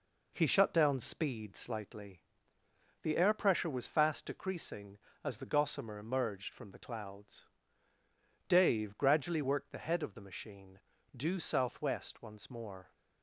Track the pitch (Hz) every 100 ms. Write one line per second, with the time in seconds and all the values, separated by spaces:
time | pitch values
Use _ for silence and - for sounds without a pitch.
0 | _ _ _ - 160 - - 170 151 135
1 | - - 151 117 104 - - 110 104 110
2 | 101 92 _ _ _ _ _ _ _ _
3 | 156 160 190 214 208 175 165 127 - 160
4 | 156 - - - 190 180 - 107 101 101
5 | _ _ - 117 110 147 147 - 113 104
6 | 110 131 117 98 - - 107 - - 113
7 | 101 101 104 - _ _ _ _ _ _
8 | _ _ _ _ _ 180 175 113 107 101
9 | 135 151 170 160 135 139 _ 110 - 170
10 | 139 104 98 - 113 101 95 95 _ _
11 | _ 123 147 185 - 147 123 - 147 110
12 | - - 113 107 - 120 113 95 92 _
13 | _ _